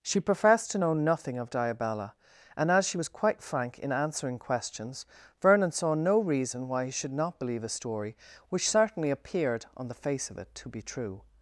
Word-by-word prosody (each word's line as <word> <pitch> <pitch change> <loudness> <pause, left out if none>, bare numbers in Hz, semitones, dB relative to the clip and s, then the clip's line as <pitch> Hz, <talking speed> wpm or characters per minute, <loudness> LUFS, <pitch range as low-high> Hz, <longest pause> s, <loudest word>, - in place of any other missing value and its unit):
She 200 - +2
professed 215 +5 +5
to 205 - -1
know 165 -4 +2
nothing 150 -5 0
of 120 0 -7
Diabella, 115 -4 -3 0.4
and 155 +4 +2
as 190 +1 +6
she 195 -2 -1
was 165 -3 -3
quite 215 0 0
frank 125 +1 -4
in 140 -1 -4
answering 140 -3 -2
questions 120 0 -5 0.3
Vernon 190 -1 +7
saw 160 +1 0
no 180 +8 +4
reason 130 - -1
why 130 0 -2
he - - -7
should 135 +1 -4
not 160 +4 -2
believe 120 -3 -4
a - - -5
story 110 -2 -5 0.3
which 185 0 +1
certainly 215 -9 +3
appeared, 130 - -2
on 130 -1 -8
the 120 - -12
face 140 -2 -3
of - - -13
it, - - -14
to 130 - -12
be 115 -2 -10
true. 100 -3 -8
140 Hz, 200 wpm, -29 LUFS, 120-175 Hz, 0.4 s, Vernon